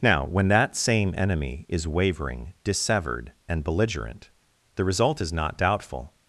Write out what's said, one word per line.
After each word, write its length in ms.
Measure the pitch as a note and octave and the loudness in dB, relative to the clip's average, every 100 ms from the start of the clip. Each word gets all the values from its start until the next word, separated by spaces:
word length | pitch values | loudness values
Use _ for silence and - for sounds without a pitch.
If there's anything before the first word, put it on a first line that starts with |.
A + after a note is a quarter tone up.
now, 240 | A#2+ D#2 | 4 4
when 220 | C2 F#2 F#2+ | 2 2 4
that 280 | G#2 C3 | 4 2
same 380 | - - A2+ G2 E2 | -2 0 2 2 0
enemy 480 | F#2+ E2+ C2+ B1+ - | 0 0 -2 -8 -4
is 180 | F2 D#2+ | -4 -2
wavering, 640 | D#2+ F#2+ D2+ C#2 B1 C2+ - | 0 0 0 -6 -8 -12 -6
dissevered, 680 | - F#2+ - G#2+ D2+ A#1+ A1+ _ - | -4 -2 0 0 0 -6 -10 _ -4
and 160 | E2+ | -2
belligerent? 680 | D2+ E2 A2+ D#2 A1 - - _ _ _ _ | 0 0 0 -2 -8 -12 -20 _ _ _ _
The 100 | - | -2
result 360 | F#2 F#2 B2 D3+ | -2 2 2 2
is 120 | E2+ | -4
not 260 | E2 D#2 - | -2 -4 0
doubtful. 560 | F#2 G2+ - C2 B1 _ | 0 0 -4 -12 -12 _